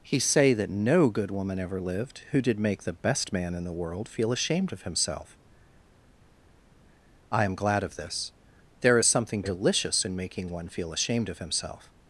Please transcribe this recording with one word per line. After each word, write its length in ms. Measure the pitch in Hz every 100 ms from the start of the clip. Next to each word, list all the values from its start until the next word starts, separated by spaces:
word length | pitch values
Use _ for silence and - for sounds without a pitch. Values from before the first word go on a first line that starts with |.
He 180 | - 139
say 340 | - 156 139
that 160 | 110 90
no 400 | 98 107 175 139
good 220 | 104 98
woman 280 | 98 98 95
ever 200 | 92 95
lived 460 | 90 92 127 - -
who 100 | 139
did 180 | 123 104
make 240 | 107 98
the 100 | -
best 380 | 85 104 - -
man 220 | 95 87
in 100 | 87
the 100 | 87
world 360 | 85 85 87 120
feel 220 | - 113
ashamed 420 | 123 - 165 190
of 80 | 98
himself. 560 | 92 82 - 78 - - - - - - _ _ _ _ _ _ _ - _ - - _ _ - _
I 140 | 113
am 100 | 101
glad 280 | 92 101 104
of 120 | 90
this. 380 | - 78 - - _ - - - _
There 160 | 127 120
is 100 | 107
something 340 | 127 113 107
delicious 640 | 92 90 127 196 82 -
in 100 | 101
making 340 | 92 92 - 90
one 200 | 85 87
feel 240 | - 82
ashamed 360 | 78 - 117 98
of 100 | 85
himself. 540 | 85 - - - - _